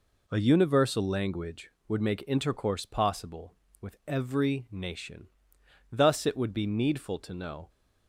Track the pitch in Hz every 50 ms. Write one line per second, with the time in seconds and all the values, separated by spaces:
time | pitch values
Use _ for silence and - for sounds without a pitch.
0 | _ _ _ _ _ _ 107 107 104 120 156 180 185 151 139 135 135 127 - 113
1 | 98 95 95 98 98 98 90 87 85 85 82 - - - _ _ _ - 110 107
2 | 107 107 104 98 - - 135 135 139 147 131 - - 107 98 90 - _ - -
3 | 107 104 98 - - 85 85 80 82 - _ _ _ _ - _ - 101 - _
4 | _ - 143 135 127 123 131 139 139 139 139 135 120 _ 107 92 92 87 85 -
5 | - - 80 80 - - _ _ _ _ _ _ _ _ - _ _ _ 120 117
6 | 139 156 147 - - 147 - 131 123 113 98 110 104 101 104 110 123 143 156 135
7 | - - 95 85 - - 92 87 90 85 73 76 85 - _ _ _ _ _ _
8 | _